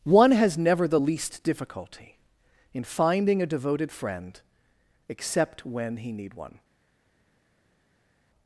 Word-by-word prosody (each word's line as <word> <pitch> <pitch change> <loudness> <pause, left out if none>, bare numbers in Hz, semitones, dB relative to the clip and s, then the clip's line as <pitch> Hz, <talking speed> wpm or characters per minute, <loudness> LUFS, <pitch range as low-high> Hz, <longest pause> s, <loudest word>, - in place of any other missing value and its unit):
One 215 - +8
has 215 -9 +4
never 175 +1 +3
the 160 -1 +3
least 150 +1 -2
difficulty 155 -5 -7 0.6
in 130 -2 -7
finding 190 +7 +1
a 175 - 0
devoted 150 0 -3
friend 90 -1 -9 0.7
except - - -3
when 115 -2 -7
he 115 0 -10
need 100 -2 -12
one. - - -16
155 Hz, 115 wpm, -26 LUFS, 120-175 Hz, 0.7 s, One